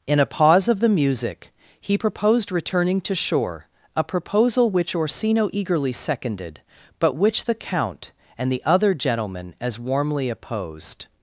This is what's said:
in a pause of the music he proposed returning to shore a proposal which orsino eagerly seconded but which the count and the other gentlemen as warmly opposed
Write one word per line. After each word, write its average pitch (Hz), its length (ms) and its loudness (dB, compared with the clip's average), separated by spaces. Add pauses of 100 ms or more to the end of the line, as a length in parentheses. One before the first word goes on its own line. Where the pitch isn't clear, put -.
in 143 120 4
a 143 60 4
pause 165 420 4
of 226 120 2
the 220 100 2
music 135 640 0 (260)
he - 160 0
proposed 208 600 0
returning 180 480 0
to 196 140 -4
shore 101 520 -2 (300)
a 160 60 0
proposal 220 680 2
which 180 240 -2
orsino 214 560 0
eagerly 160 400 0
seconded 95 720 -6 (400)
but 143 160 2
which 208 280 0
the 233 100 0
count 123 580 -4 (240)
and 127 140 -2
the 127 140 -2
other 185 300 4
gentlemen 101 640 -4
as 117 200 -4
warmly 139 500 -2
opposed 90 760 -8 (160)